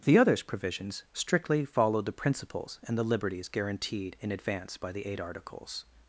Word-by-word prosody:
The - - +10
others - - +8
provisions 95 +1 -5
strictly 155 -4 +3
followed 110 -7 +3
the - - 0
principles 140 +2 -3
and 115 - 0
the 115 - +3
liberties 100 -5 -1
guaranteed 100 -2 -3
in 105 -1 -3
advance 95 -1 -4
by 90 0 -7
the 100 0 -6
Eight 100 -1 -4
Articles. 85 0 -8
100 Hz, 170 wpm, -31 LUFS, 95-115 Hz, -, The